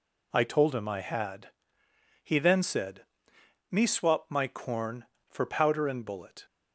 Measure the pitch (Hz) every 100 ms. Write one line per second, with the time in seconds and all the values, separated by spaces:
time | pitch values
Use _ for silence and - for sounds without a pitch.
0 | _ _ _ 131 120 - 151 131 104 101
1 | 98 117 101 101 - _ _ _ _ _
2 | _ _ - 151 160 190 180 - 95 95
3 | - _ _ _ _ _ _ 185 233 -
4 | 170 160 - 139 135 - - 117 113 120
5 | - _ _ - 127 - 151 151 147 127
6 | 107 98 85 - - _ _